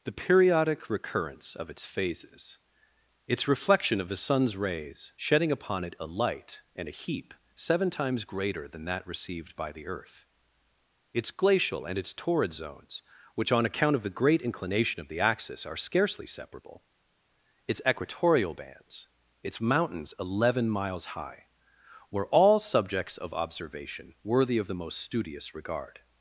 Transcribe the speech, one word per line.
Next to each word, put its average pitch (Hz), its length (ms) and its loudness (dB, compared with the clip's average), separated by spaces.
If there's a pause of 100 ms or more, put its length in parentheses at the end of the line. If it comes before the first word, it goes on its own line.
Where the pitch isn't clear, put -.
The - 220 -8
periodic 170 640 4
recurrence 82 640 -4
of 82 160 -8
its - 160 -10
phases; - 720 -4 (720)
its - 200 2
reflection 135 540 4
of 90 80 -4
the 95 80 -4
sun's 127 400 2
rays, 85 600 -4
shedding 156 340 2
upon 98 320 -2
it 85 160 -6
a 78 60 -4
light 87 560 -4 (120)
and 85 140 -8
a - 120 -12
heap - 340 -6 (200)
seven 175 360 2
times 127 340 -2
greater 95 420 -4
than 78 200 -10
that 90 200 -4
received 82 520 -8
by 76 160 -6
the 78 140 -12
earth; - 380 -10 (840)
its 120 200 0
glacial 185 540 2
and 92 120 -4
its 92 160 -4
torrid 139 400 0
zones, - 480 -10 (340)
which, 110 160 0
on 117 140 6
account 151 280 2
of 113 100 0
the 98 140 -4
great 156 220 6
inclination 101 640 -2
of 73 80 -14
the 80 100 -6
axis, 104 460 0
are 78 100 -8
scarcely - 500 0
separable; - 560 -12 (840)
its 117 180 -2
equatorial 123 680 2
bands; - 580 -12 (340)
its - 180 -4
mountains 117 580 0
eleven 113 500 2
miles 98 480 -4
high; 69 280 -10 (680)
were 98 180 -2
all 202 300 8
subjects 98 580 0
of 87 160 -8
observation 76 800 -6 (100)
worthy 123 360 4
of 98 80 0
the 92 140 -4
most 82 180 -4
studious 80 560 -4
regard. 78 460 -8 (200)